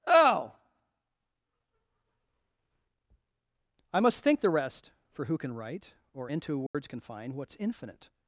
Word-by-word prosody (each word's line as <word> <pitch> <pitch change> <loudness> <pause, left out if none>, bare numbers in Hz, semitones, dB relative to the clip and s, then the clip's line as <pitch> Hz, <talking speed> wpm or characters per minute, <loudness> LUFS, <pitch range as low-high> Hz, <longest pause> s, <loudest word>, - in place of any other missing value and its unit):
Oh! 330 -2 +7 3.4
I - - +4
must 240 -2 +3
think 290 0 +4
the - - +4
rest; 150 -7 -2 0.2
for - - -7
who 160 - -1
can 140 -5 -8
write, 120 - -11 0.2
Or 130 -3 -11
into 150 +1 -4
words 135 +1 -6
confine 120 -1 -12
what's 135 -1 -10
infinite? 225 +3 -8
145 Hz, 115 wpm, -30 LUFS, 130-205 Hz, 3.4 s, Oh